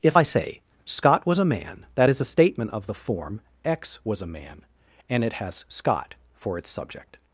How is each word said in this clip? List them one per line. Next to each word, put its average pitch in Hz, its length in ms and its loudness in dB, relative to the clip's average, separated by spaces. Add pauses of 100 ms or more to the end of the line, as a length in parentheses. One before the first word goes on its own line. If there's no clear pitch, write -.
If 160 160 4
I 175 80 8
say 82 380 0 (240)
"Scott - 420 2
was 175 140 2
a 190 40 2
man," - 400 -4 (120)
that 131 140 6
is 135 120 2
a 135 40 0
statement 117 480 4
of 107 140 -8
the 107 60 -8
form 90 480 -8 (240)
"x - 380 -4
was 107 180 -4
a 90 60 -8
man," 76 360 -14 (460)
and 120 140 0
it 113 120 -2
has - 340 -6
"Scott" - 460 -4 (200)
for 90 240 -6
its - 120 -4
subject. - 480 -8 (140)